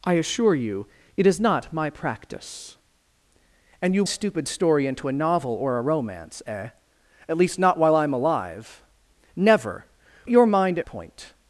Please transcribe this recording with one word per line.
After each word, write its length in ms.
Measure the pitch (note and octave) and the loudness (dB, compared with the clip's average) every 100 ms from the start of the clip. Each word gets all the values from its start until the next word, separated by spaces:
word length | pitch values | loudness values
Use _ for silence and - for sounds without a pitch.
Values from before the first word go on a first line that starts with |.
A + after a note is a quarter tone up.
"I 100 | F3+ | 2
assure 420 | F3 D#3+ - A3+ | 0 0 2 2
you 320 | D3+ A2+ G2 G#2 _ _ - | 2 -2 -6 -8 _ _ 2
it 100 | G3 | 2
is 120 | F3+ | 4
not 340 | A3 D3+ - | 0 0 -2
my 160 | D#3+ D#3 | -6 -6
practice." 880 | - D3+ A2 - - - - - - _ _ _ _ _ _ _ _ _ _ | -4 -8 -8 -12 -16 -16 -16 -18 -20 _ _ _ _ _ _ _ _ _ _
"And 120 | F3+ | 0
you 100 | F#3+ | 0
stupid 440 | F#3+ - G#3 E3 C#3+ | 0 -2 -4 -4 -6
story 400 | - E3+ D3 C3+ | -2 2 2 0
into 220 | C3 C#3 | -4 -4
a 40 | |
novel 400 | C#3 D#3+ F3 C3 | -2 0 0 -2
or 260 | A2 C3+ B2 | -4 -2 -2
a 40 | |
romance, 600 | B2+ D#3 A#2 F2+ D#2+ - - | -2 -2 -4 -10 -14 -16 -12
eh? 220 | G#2+ A2+ _ _ _ _ _ - | -10 -10 _ _ _ _ _ -6
At 80 | E3 | 0
least 220 | F3 - | 0 2
not 200 | F#3 D#3+ | 0 4
while 180 | D#3+ D#3 | 4 4
I'm 160 | D3 | 2
alive?" 680 | B2+ D3+ C#3+ F#2 F2 A2+ - _ _ _ _ _ | 0 0 -2 -4 -12 -18 -20 _ _ _ _ _
"Never! 520 | - G3+ G#3+ A2+ F2+ - _ _ _ - | 0 4 4 2 -10 -16 _ _ _ 2
Your 180 | A#3+ A#3 | 4 6
mind 320 | G3 F#3+ F3 | 4 2 -2
at 80 | - | -6
point." 480 | - E2+ - - _ | -12 -14 -18 -20 _